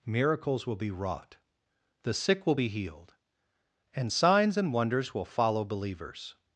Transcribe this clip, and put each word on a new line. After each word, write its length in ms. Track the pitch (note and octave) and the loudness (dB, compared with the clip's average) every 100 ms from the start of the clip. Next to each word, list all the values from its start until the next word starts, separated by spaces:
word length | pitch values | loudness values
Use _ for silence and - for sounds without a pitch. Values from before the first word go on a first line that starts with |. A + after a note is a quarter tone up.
Miracles 600 | - A2+ C#3+ D3+ D3 C3 - | -2 0 2 2 0 -2 -2
will 80 | |
be 160 | G2+ G#2+ | -4 -4
wrought, 460 | F2+ F#2+ D#2+ - - _ _ _ _ _ _ | -4 -4 -6 -10 -20 _ _ _ _ _ _
the 100 | A#2+ | -6
sick 320 | A2 - F#3+ | -2 0 2
will 100 | E3+ | 2
be 160 | C#3 A#2+ | 2 0
healed, 460 | G#2 F#2+ D#2+ E2 _ _ _ _ _ _ _ _ | -2 -6 -10 -20 _ _ _ _ _ _ _ _
and 200 | - A#2+ | -6 -4
signs 440 | - E3+ G3+ G#3+ | 4 6 6 4
and 160 | G#3 F#3 | 2 0
wonders 420 | A#2+ A2+ B2+ B2 | 2 2 0 -2
will 120 | G#2+ | -6
follow 400 | F#2+ - A2+ A2 | -4 0 2 2
believers. 680 | G#2 G#2 G2 F2 D2+ - - - _ | -2 -4 -4 -6 -12 -14 -18 -20 _